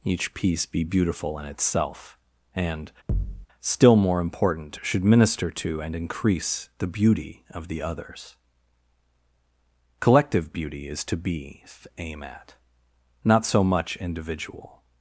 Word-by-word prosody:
Each 90 -3 -2
piece 85 -3 0
be 85 - -3
beautiful 85 -3 -1
in 75 - -10
itself, 70 0 -2 0.4
and, 80 -4 -4 0.7
still 120 -3 +7
more 90 -3 +3
important, 85 -3 -2
should 95 -1 -1
minister 110 -5 +5
to 80 +1 -5
and 80 +1 -7
increase 85 - -2
the - - -3
beauty 105 +5 0
of 85 -1 -12
the 80 -1 -6
others. 80 -1 -10 1.6
Collective 120 - +4
beauty 75 -3 -8
is 75 0 -5
to - - -3
be 80 -5 -7 0.3
aim 80 -4 -10
at; - - -16 0.7
not 110 0 +5
so 100 -4 +3
much 90 -3 0
individual. 80 -3 -9
85 Hz, 125 wpm, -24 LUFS, 80-95 Hz, 1.6 s, still